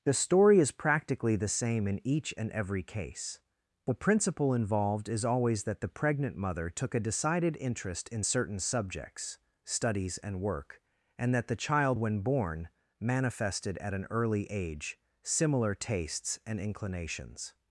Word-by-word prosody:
The 140 - +4
story 195 +7 +8
is 145 -8 +5
practically 140 -7 +2
the 105 0 -1
same 115 0 +1
in 100 0 -2
each 145 +5 0
and 110 0 -4
every 100 -3 -3
case. - - -7 0.5
The - - +1
principle 190 -9 +3
involved 105 -3 +1
is 115 +1 -2
always 120 -3 +2
that 110 -3 -4
the - - -2
pregnant 145 -4 0
mother 90 -3 -4
took 130 +8 -4
a - - +3
decided 155 - +1
interest 110 -9 -5
in 115 -3 -5
certain 105 -2 +1
subjects, 95 - -3 0.3
studies, 95 -6 -1
and 100 -3 -7
work, 100 -9 -5 0.4
and 125 +1 +1
that 120 - 0
the 120 - -1
child 140 -5 +3
when 110 -2 0
born 90 - -1 0.3
manifested 110 -6 -1
at 100 -1 -5
an 95 -1 -4
early 110 -2 +1
age 85 -7 -5 0.2
similar 130 -10 +3
tastes 90 -4 -3
and 110 -3 -5
inclinations. 90 - -7
110 Hz, 155 wpm, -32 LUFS, 100-130 Hz, 0.5 s, story